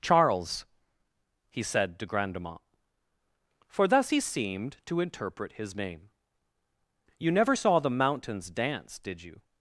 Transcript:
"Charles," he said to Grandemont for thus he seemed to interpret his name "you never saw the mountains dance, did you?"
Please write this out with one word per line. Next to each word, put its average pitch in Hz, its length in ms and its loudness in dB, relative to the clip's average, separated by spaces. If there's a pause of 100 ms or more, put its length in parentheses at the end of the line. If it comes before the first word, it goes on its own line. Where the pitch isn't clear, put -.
"Charles," 127 640 4 (840)
he 120 100 -6
said 95 380 -2
to 107 80 -6
Grandemont 90 540 -4 (1040)
for 196 200 2
thus 262 220 4
he 294 100 2
seemed 107 580 -6 (100)
to 170 120 -4
interpret 110 600 -8
his 101 180 -10
name 95 340 -10 (1080)
"you 165 120 0
never 220 240 4
saw 208 280 4
the 143 100 2
mountains 123 640 0
dance, 117 480 -6
did 87 240 -10
you?" 85 180 -18 (200)